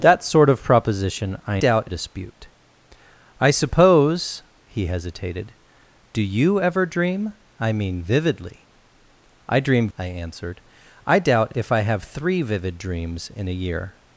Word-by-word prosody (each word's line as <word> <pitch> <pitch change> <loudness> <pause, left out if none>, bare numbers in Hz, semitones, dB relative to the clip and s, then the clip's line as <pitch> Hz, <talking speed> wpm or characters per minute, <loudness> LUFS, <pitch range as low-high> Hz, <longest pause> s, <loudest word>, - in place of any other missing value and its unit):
That 180 - +7
sort 150 -3 +6
of 135 -4 +2
proposition 100 -4 +1
I 100 -2 -2
doubt 110 +2 +2
dispute. 90 -3 -10 0.9
"I 135 +2 +7
suppose" 160 +1 +4 0.3
he 105 -7 -4
hesitated. 90 +1 -8 0.6
"Do 110 - -1
you 140 - +2
ever 180 +1 +2
dream? 180 +5 -2 0.3
I 110 -1 -1
mean 95 -4 -4
vividly." 145 - -2 0.8
"I 130 - +4
dream," 125 -5 +2
I 95 - -7
answered. 85 0 -10 0.5
"I - - +5
doubt 120 - +2
if 120 0 -5
I 115 -2 +3
have 105 -2 -2
three 175 +4 -2
vivid 95 - -5
dreams 85 -2 -8
in 100 -2 -8
a 90 - -5
year." 90 +1 -6
110 Hz, 140 wpm, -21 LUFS, 90-150 Hz, 0.9 s, That